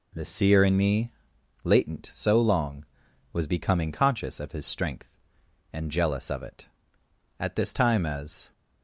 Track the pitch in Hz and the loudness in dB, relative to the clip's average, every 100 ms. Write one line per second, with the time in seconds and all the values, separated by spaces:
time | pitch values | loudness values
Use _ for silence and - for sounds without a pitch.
0 | _ 82 78 - 98 98 98 95 101 107 | _ -10 -4 2 4 6 6 4 2 0
1 | 120 _ _ _ _ _ 85 107 - 80 | -2 _ _ _ _ _ 2 2 2 -10
2 | - - 110 113 113 90 73 71 - _ | -10 -2 2 2 4 2 -2 -8 -16 _
3 | _ _ _ 87 76 87 - 90 80 - | _ _ _ -6 -2 -2 0 0 0 0
4 | 139 123 65 - 73 78 - - 87 67 | 0 0 -6 -6 -6 -6 -6 -4 -4 -4
5 | - _ _ _ _ _ _ 80 80 78 | -16 _ _ _ _ _ _ -8 -4 0
6 | 82 69 - 67 58 - - _ _ _ | 0 -2 -6 -6 -8 -16 -20 _ _ _
7 | _ _ _ _ 92 - 104 - 120 110 | _ _ _ _ -6 -2 -4 2 2 4
8 | 80 71 78 - - _ _ _ | 0 -2 -4 -6 -6 _ _ _